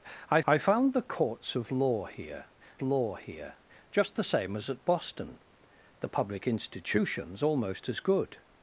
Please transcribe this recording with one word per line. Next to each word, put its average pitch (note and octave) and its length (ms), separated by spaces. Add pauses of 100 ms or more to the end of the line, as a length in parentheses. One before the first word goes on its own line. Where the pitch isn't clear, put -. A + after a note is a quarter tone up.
(280)
I D#3 160
I D3 120
found A#3+ 360
the B3+ 100
courts - 520
of A#2+ 160
law B2+ 360
here D2 400 (340)
law C3 360
here, D2+ 400 (340)
just - 260
the G3+ 80
same G2+ 320
as G#2 120
at C3 160
Boston; - 560 (600)
the - 80
public G2+ 380
institutions G2+ 960
almost C3 460
as A#2 120
good. F#3 380 (240)